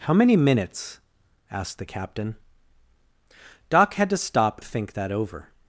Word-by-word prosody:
"How 155 Hz, -, +2 dB
many 235 Hz, +2 st, +7 dB
minutes?" 135 Hz, -, +1 dB, 0.5 s
asked -, -, -8 dB
the -, -, -10 dB
captain. 105 Hz, +3 st, -8 dB, 1.3 s
Doc 205 Hz, +1 st, +5 dB
had 205 Hz, -1 st, +1 dB
to 200 Hz, -, +2 dB
stop 110 Hz, -, 0 dB
think 110 Hz, -4 st, -7 dB
that 100 Hz, -1 st, -6 dB
over. 100 Hz, -9 st, -6 dB
110 Hz, 135 wpm, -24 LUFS, -, 1.3 s, many